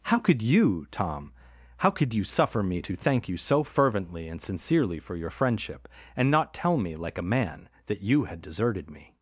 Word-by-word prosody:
'How 235 +2 +3
could 180 - +3
you, 110 - +4
Tom, 70 -3 -5 0.4
how - - +5
could 135 -7 -1
you 105 -2 +1
suffer 110 +3 +2
me 90 -3 -2
to 95 - -6
thank 120 +5 0
you 90 - -3
so 140 - +3
fervently 100 - 0
and 80 0 -10
sincerely 105 - 0
for 90 - -9
your 85 -1 -6
friendship; 125 0 -2 0.3
and 125 +2 +3
not 155 +2 +3
tell 175 -1 +1
me, 90 - -3
like 85 +1 -8
a - - -3
man, 90 - -2 0.2
that 105 -1 -4
you 135 +7 +3
had 85 0 -11
deserted 95 +2 -3
me! 75 0 -19
100 Hz, 200 wpm, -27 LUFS, 85-135 Hz, 0.4 s, how